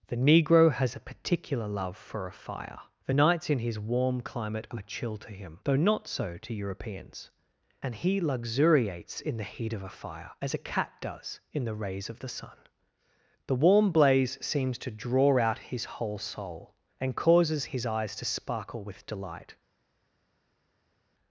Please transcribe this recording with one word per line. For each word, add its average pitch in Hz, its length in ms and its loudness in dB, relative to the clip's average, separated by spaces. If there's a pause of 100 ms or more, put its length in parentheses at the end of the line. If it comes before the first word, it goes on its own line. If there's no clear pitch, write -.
The 120 100 -4
negro 160 540 6
has 131 240 0
a - 100 -12
particular 123 600 -2
love 95 280 -4
for 98 320 -6
a 90 60 -8
fire. - 460 -10 (260)
The 135 80 0
nights 156 400 4
in 135 80 2
his 113 200 -2
warm 123 420 0
climate 107 500 -4
are 110 120 -8
chill 110 360 -6
to - 140 -14
him, 92 320 -12
though 139 120 4
not 202 300 2
so 87 320 -6
to - 160 -8
Europeans, 98 760 -8 (520)
and 120 120 -4
he 190 260 0
luxuriates 120 1000 2
in 127 160 -4
the 107 80 -6
heat 110 280 -4
of 98 100 -4
a 95 60 -8
fire 82 520 -12
as 139 140 -2
a - 100 -6
cat - 360 -4
does - 400 -10 (120)
in 135 120 -2
the 110 100 -2
rays 98 340 -4
of 113 120 -12
the 127 80 -8
sun. - 280 -12 (920)
The 135 80 2
warm 190 360 6
blaze 135 540 4
seems 131 340 -2
to 123 120 -6
draw 131 480 2
out 113 340 -2
his 120 120 -6
whole 104 340 -6
soul, 90 560 -10 (260)
and 131 140 -2
causes 165 520 4
his 117 200 -6
eyes 110 300 -4
to - 80 -10
sparkle 113 580 -6
with 101 240 -12
delight. 95 480 -10 (1800)